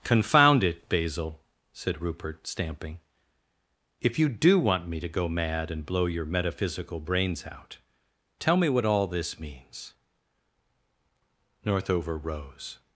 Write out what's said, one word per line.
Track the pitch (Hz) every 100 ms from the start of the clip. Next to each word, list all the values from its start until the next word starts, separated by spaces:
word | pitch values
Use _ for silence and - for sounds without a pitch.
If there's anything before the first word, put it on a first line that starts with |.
"Confound | - 110 107 151 147 143
it, | 92 82 _
Basil," | 87 82 76 80 78 _ _ _
said | - - 80
Rupert, | 85 78 80 78
stamping. | - - 82 73 80 82 _ _ _ _ _ _ _ _ _ _
"If | 113 -
you | 151
do | 110 170 190
want | 120 90 85
me | 82
to | 82
go | 90 87
mad | 85 82 80 80
and | 80
blow | 78 90
your | 90 85
metaphysical | 78 90 87 - 95 85 87 85
brains | 78 92 95 82
out, | - - - - _ _ _ _ _ _
tell | - 180
me | 165
what | 127
all | 110 104 95
this | 87 80 -
means." | 78 65 - - - _ _ _ _ _ _ _ _ _ _ _ _ _ _ _ _ _
Northover | 104 98 90 90 80 80
rose. | 78 78 71 - - - _